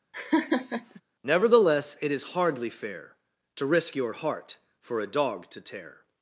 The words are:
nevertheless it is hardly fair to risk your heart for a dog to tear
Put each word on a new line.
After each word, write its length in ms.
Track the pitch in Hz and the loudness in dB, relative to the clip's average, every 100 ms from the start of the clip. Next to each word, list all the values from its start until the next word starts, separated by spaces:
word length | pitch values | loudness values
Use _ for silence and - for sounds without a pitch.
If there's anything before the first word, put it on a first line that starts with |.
| _ - - 302 - 262 - 233 - - _ _ | _ -16 0 0 2 -2 -2 -10 -10 -20 _ _
nevertheless 720 | 127 170 226 233 185 147 139 - | 0 4 6 8 8 4 0 -4
it 120 | 151 | -2
is 220 | 139 - | -2 -2
hardly 360 | 180 175 131 117 | 0 0 0 -8
fair 460 | - 110 87 71 _ _ _ _ - | -8 -10 -10 -16 _ _ _ _ -6
to 100 | 139 | 0
risk 300 | 170 - 135 | 2 0 -2
your 160 | 120 | -6
heart 460 | 104 156 98 - - _ _ | -4 -6 -6 -10 -20 _ _
for 200 | - 117 | -6 -6
a 100 | 101 | -2
dog 400 | 135 139 98 - | -2 -2 -4 -12
to 100 | 113 | -16
tear 440 | - 113 80 - _ _ | -14 -14 -16 -20 _ _